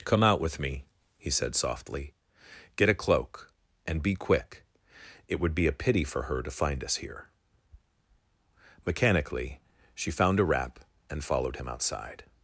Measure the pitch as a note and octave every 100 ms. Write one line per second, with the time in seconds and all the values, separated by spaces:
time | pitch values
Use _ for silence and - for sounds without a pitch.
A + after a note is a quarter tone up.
0 | - G#2+ A2 E2+ D#2+ - C#2+ C2 - _
1 | _ _ - - B1 - C2+ A#1+ - C#2+
2 | D2 _ _ _ - - - - G2 G#2
3 | - D2+ - - - _ _ _ - D#2+
4 | G2 G2 - F2 - - _ _ _ -
5 | - - - D#2+ F2 D#2+ D#2+ - C3 G#2
6 | D2+ - A#1+ C2 B1 - D2+ C2+ - -
7 | - - - _ _ _ _ - _ _
8 | _ _ _ _ _ _ - - - D#2+
9 | B2 F2+ C#2+ B1+ B1+ C2 _ _ _ -
10 | - D#2+ F#2 G2 F2+ C2 B1 - - _
11 | _ C#2+ C#2+ C#2 B1+ C2 B1+ B1 - G1+
12 | A1 - - _